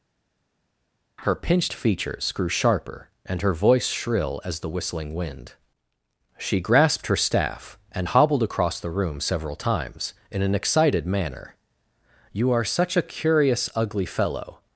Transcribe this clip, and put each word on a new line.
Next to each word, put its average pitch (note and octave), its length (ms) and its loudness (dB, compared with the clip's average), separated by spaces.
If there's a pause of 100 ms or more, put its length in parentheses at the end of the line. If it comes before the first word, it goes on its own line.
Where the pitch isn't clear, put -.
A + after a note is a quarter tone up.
(1200)
Her G2 120 2
pinched - 380 0
features - 580 -2
grew F2+ 160 -2
sharper, - 640 0 (160)
and F#2 160 -4
her G2 120 2
voice A2+ 340 4
shrill D#2 580 -2
as F2 160 -6
the E2 80 -4
whistling D#2+ 440 -4
wind. C#2 420 -6 (840)
She F#2+ 240 0
grasped C#3+ 460 4
her G2 100 4
staff, - 600 -2 (140)
and F2+ 160 -4
hobbled C3+ 360 4
across F2 360 0
the E2+ 120 -6
room E2 280 -2
several D#2 360 -2
times, - 580 -4 (180)
in G2 120 -2
an G2 100 2
excited G2+ 540 2
manner. F2 480 -4 (760)
"You A#2+ 180 0
are A#2 140 2
such - 320 0
a F3 60 2
curious, D3+ 720 2
ugly G#2 300 0
fellow - 540 -4 (160)